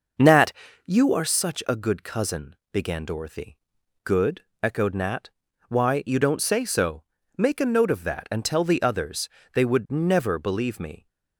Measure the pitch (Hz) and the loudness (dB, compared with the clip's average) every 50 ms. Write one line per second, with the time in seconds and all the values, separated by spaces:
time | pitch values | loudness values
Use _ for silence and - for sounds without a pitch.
0 | _ _ _ - 131 156 156 147 123 - - - - - - _ _ - 180 233 | _ _ _ 6 8 8 10 8 6 4 0 -16 -20 -20 -20 _ _ -2 0 2
1 | 269 269 196 - 160 - - - - 175 147 - - - 123 110 101 110 101 85 | 2 2 2 0 -2 -2 -2 -2 -2 -4 -6 -6 -4 -4 -4 -2 0 -2 -2 -2
2 | _ - - 113 107 - 90 78 76 73 - _ _ _ - 101 90 - 85 80 | _ -8 -4 -4 -4 -4 -4 -8 -10 -12 -20 _ _ _ -6 -4 -2 -2 -6 -6
3 | 78 80 85 78 80 76 - - 76 - - _ _ _ _ _ _ _ _ _ | -6 -6 -8 -8 -8 -10 -12 -14 -14 -14 -18 _ _ _ _ _ _ _ _ _
4 | _ - 98 92 92 127 180 - _ _ _ _ - 113 - - 104 101 92 95 | _ 0 2 2 2 0 -2 -6 _ _ _ _ -4 -4 -2 0 -2 -2 0 -2
5 | 92 95 113 - - - _ _ _ _ _ _ _ _ 117 120 123 123 135 143 | -4 -4 -4 -8 -10 -16 _ _ _ _ _ _ _ _ 0 0 2 2 0 -2
6 | - - 127 131 135 139 151 - - - 202 233 254 - - - 92 85 78 78 | -2 -2 0 0 2 0 0 -2 -2 -2 -2 -2 -2 -2 -2 0 0 -2 -4 -10
7 | _ _ _ _ _ _ _ - 202 277 285 - 277 247 233 226 233 190 135 90 | _ _ _ _ _ _ _ 0 0 0 0 0 -2 0 2 2 2 2 0 -4
8 | 87 85 73 73 - - 107 110 110 - 151 160 170 165 175 - - 123 107 98 | -4 -8 -8 -8 -8 -6 -6 -6 -4 -2 -2 0 2 2 0 2 2 0 0 -2
9 | 76 76 - - - - _ - _ _ _ 127 131 120 123 131 101 _ 131 156 | -6 -6 -8 -10 -10 -10 _ -20 _ _ _ 0 2 2 2 -2 -2 _ -4 -2
10 | 165 175 185 180 127 110 85 80 76 98 95 104 123 123 110 - 85 78 78 - | 0 2 0 0 0 0 -4 -2 -2 -4 -2 -2 -4 -4 -6 -8 -10 -10 -10 -16
11 | _ _ _ _ _ _ _ | _ _ _ _ _ _ _